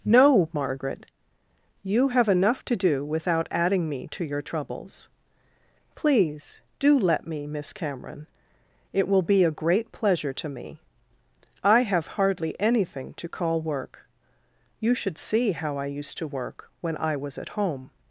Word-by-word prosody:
"No, 240 - +7
Margaret. 135 -3 -4 0.7
You 220 +8 +3
have 245 -3 +3
enough 200 +5 +3
to 245 - +1
do 155 -9 +1
without 160 +2 0
adding 175 0 +1
me 140 -4 -5
to 175 - -5
your 145 -1 -3
troubles." 150 +1 -7 0.9
"Please, 185 - +1 0.2
do 290 +1 +6
let 175 - +1
me, 150 -3 -5
Miss 150 0 -6
Cameron. 150 -5 -7 0.7
It 195 -1 +2
will 195 0 +4
be 190 +2 +4
a 165 - +3
great 170 +9 0
pleasure 175 -10 0
to 150 - -5
me. 140 - -10 0.8
I 215 +5 +7
have 180 -8 -2
hardly 195 -5 0
anything 205 - 0
to 170 - -8
call 165 -2 -1
work. 150 -4 -6 0.7
You 235 +3 +2
should 195 -9 -3
see 225 0 +2
how 155 -4 -4
I 140 - -3
used 140 +1 -6
to 160 - -4
work 135 -4 -8
when 165 -2 -3
I 155 -1 -1
was 140 -1 -5
at - - -7
home." 160 -11 -3
165 Hz, 155 wpm, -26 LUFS, 150-200 Hz, 0.9 s, No